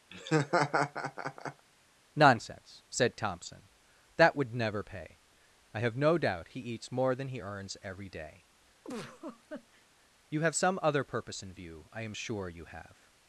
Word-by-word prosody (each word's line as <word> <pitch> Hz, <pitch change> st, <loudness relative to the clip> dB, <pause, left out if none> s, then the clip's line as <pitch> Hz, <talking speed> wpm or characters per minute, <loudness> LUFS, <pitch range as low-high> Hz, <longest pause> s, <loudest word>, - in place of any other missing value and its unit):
"Nonsense," -, -, +5 dB
said -, -, +2 dB
Thompson -, -, -7 dB, 0.5 s
"that 165 Hz, -1 st, +9 dB
would 130 Hz, -5 st, -2 dB
never 110 Hz, -4 st, -2 dB
pay; -, -, -15 dB, 0.5 s
I -, -, -4 dB
have 120 Hz, -1 st, -1 dB
no 155 Hz, +5 st, +4 dB
doubt 150 Hz, -, -2 dB
he 130 Hz, -, -11 dB
eats 120 Hz, -1 st, -10 dB
more 130 Hz, +1 st, +1 dB
than 135 Hz, 0 st, -7 dB
he 130 Hz, -2 st, -8 dB
earns 100 Hz, -2 st, -9 dB
every 100 Hz, 0 st, -12 dB
day; 80 Hz, -3 st, -14 dB, 1.8 s
you 155 Hz, +1 st, -3 dB
have 165 Hz, -2 st, +2 dB
some 185 Hz, +3 st, +3 dB
other 145 Hz, -4 st, +2 dB
purpose 115 Hz, -6 st, -7 dB
in 95 Hz, -2 st, -15 dB
view, 80 Hz, -4 st, -17 dB
I 110 Hz, -, -8 dB
am 110 Hz, -2 st, -8 dB
sure 100 Hz, -2 st, -6 dB
you 85 Hz, -2 st, -15 dB
have." -, -, -17 dB
115 Hz, 140 wpm, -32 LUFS, 100-135 Hz, 1.8 s, that